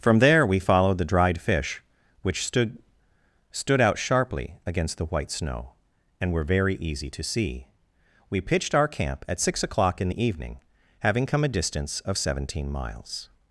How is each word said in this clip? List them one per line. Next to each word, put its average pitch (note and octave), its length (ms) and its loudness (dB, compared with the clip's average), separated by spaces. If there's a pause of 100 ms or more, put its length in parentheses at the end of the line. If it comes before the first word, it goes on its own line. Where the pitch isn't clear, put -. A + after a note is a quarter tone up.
From A2 160 6
there C#3+ 300 8
we F#2+ 100 2
followed F#2+ 400 4
the F2 80 0
dried F2 340 2
fish, - 440 -2 (400)
which F#2 220 -2
stood A#2+ 340 -2 (720)
stood C3+ 300 0
out A2 180 4
sharply G#2+ 560 -2 (100)
against E2+ 320 -2
the E2 80 -4
white D#2 240 -4
snow B1+ 440 -8 (460)
and F2+ 120 0
were E2 240 0
very F#2+ 220 2
easy D2 320 -6
to - 120 -12
see. C#2 460 -4 (600)
We G2 120 -2
pitched - 320 -2
our D3+ 140 4
camp C#2 400 -6
at - 140 -4
six - 200 -2
o'clock - 400 0
in F#2 80 0
the F2+ 160 -2
evening, C#2+ 380 -4 (400)
having A#2 260 0
come D3 160 0
a C3+ 120 0
distance D#2 500 -2
of G2 140 -2
seventeen C#2 540 -4
miles. A1+ 580 -10 (220)